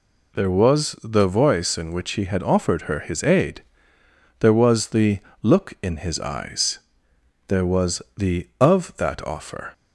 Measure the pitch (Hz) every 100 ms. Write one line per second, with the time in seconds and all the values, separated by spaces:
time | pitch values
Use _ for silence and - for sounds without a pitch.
0 | _ _ _ - 98 92 117 147 151 -
1 | 113 107 98 98 147 92 90 - 82 87
2 | - - 92 98 71 190 - 85 - 73
3 | - 85 - 180 76 - _ _ _ _
4 | _ _ _ _ 113 110 120 113 - 110
5 | 107 101 - _ 107 160 - - 95 78
6 | 85 76 - 65 50 - - - _ _
7 | _ _ _ _ - 95 90 92 90 -
8 | - - 98 87 - _ 139 190 170 -
9 | 76 71 - 76 - - - _ _